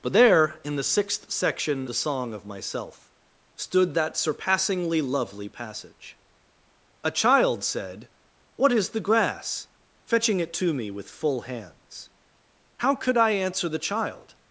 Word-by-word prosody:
But - - -4
there, 160 -11 +7
in 145 0 -4
the' 140 - -2
sixth 205 +6 0
section 135 -3 -1
the 120 - -8
Song 130 -5 -2
of 105 -1 -11
Myself, 100 -2 -9 0.4
stood 185 -1 +1
that 160 -1 0
surpassingly 180 0 +1
lovely 105 -7 -3
passage: 110 -1 -12 0.8
"A - - -1
child - - +4
said, 95 +6 -4 0.5
What 275 +1 +4
is 215 -6 +2
the 220 - -3
grass? 220 +2 0 0.4
fetching 230 -4 +2
it 165 0 -4
to 170 0 +1
me 115 -7 -5
with 100 0 -11
full 145 -6 -2
hands; 115 -10 -12 0.7
How 275 +3 +3
could 255 -2 0
I 225 -1 +5
answer 185 -3 0
the 160 0 -3
child 200 +8 -4
160 Hz, 145 wpm, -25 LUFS, 125-205 Hz, 0.8 s, there